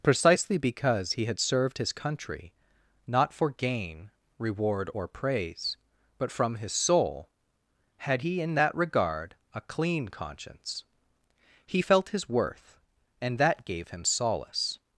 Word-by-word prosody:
Precisely 170 +7 +6
because 120 - +1
he 115 - -1
had 115 0 -4
served 130 0 +2
his - - -1
country 115 - -7 0.5
not 125 +4 +3
for 160 -3 +1
gain, 105 - -4 0.3
reward, 105 -3 -1
or 90 - -5
praise, 90 -6 -3 0.4
but - - -2
from 115 0 0
his 110 -3 -7
soul, 175 -1 +3 0.7
had 130 -3 0
he 170 +5 -2
in 160 0 -2
that 150 +1 +5
regard 85 - 0 0.2
a - - -6
clean 160 -6 -2
conscience, - - -9 0.8
he 185 - +1
felt 190 +1 +5
his 205 -3 -3
worth, 120 0 -2 0.4
and 125 -1 -2
that - - +3
gave 85 0 -7
him 90 -2 -12
solace. - - +1
125 Hz, 135 wpm, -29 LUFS, 105-160 Hz, 0.8 s, Precisely